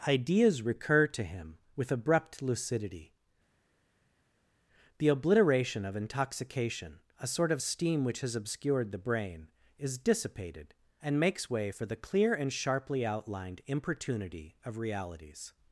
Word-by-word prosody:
Ideas 150 Hz, -, +5 dB
recur 150 Hz, +6 st, +5 dB
to 150 Hz, -6 st, -5 dB
him 80 Hz, -3 st, -12 dB, 0.2 s
with 135 Hz, -2 st, -4 dB
abrupt 160 Hz, +5 st, +2 dB
lucidity; 115 Hz, -9 st, -4 dB, 1.8 s
the 150 Hz, -1 st, +5 dB
obliteration 135 Hz, -, +5 dB
of 95 Hz, 0 st, -6 dB
intoxication, 115 Hz, -, -4 dB, 0.2 s
a 130 Hz, -, -5 dB
sort 165 Hz, +6 st, +2 dB
of 145 Hz, -5 st, 0 dB
steam 160 Hz, +1 st, 0 dB
which 120 Hz, +1 st, -3 dB
has 125 Hz, -3 st, -3 dB
obscured 115 Hz, +1 st, -1 dB
the 105 Hz, -, -7 dB
brain, 90 Hz, -7 st, -4 dB, 0.3 s
is 135 Hz, -2 st, -4 dB
dissipated, 95 Hz, -, -2 dB, 0.3 s
and 145 Hz, 0 st, 0 dB
makes 185 Hz, +4 st, +2 dB
way 105 Hz, -5 st, -2 dB
for 100 Hz, -, -7 dB
the 115 Hz, -, -6 dB
clear 205 Hz, -, +2 dB
and 140 Hz, -2 st, -1 dB
sharply 130 Hz, 0 st, -1 dB
outlined 100 Hz, -4 st, -6 dB
importunity 115 Hz, -, -5 dB
of 120 Hz, -3 st, -9 dB
realities. 90 Hz, -9 st, -7 dB
125 Hz, 130 wpm, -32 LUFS, 105-145 Hz, 1.8 s, Ideas